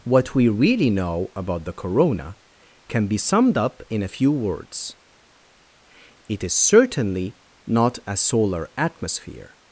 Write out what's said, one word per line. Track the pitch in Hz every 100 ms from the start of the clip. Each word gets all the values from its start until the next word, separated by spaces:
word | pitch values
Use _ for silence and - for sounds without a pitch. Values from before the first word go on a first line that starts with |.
What | 120 127 127
we | 135 120
really | 104 165 247 139
know | 98 90 85 95
about | - 92 87
the | 80
corona | - 92 104 170 95 73 101 _ _ _ _ -
can | 120 104
be | 104
summed | - 202 254
up | 143 120 - -
in | 110
a | 98
few | - 135
words. | 147 104 82 - - - - _ _ _ _ _ _ _ _ _ - - _ -
It | 104
is | 90
certainly | - - 214 254 151 104 92 92 - _ _ -
not | 113 120 - -
a | 101
solar | - 117 107 87 76 -
atmosphere. | 165 - - - - 57 50 - _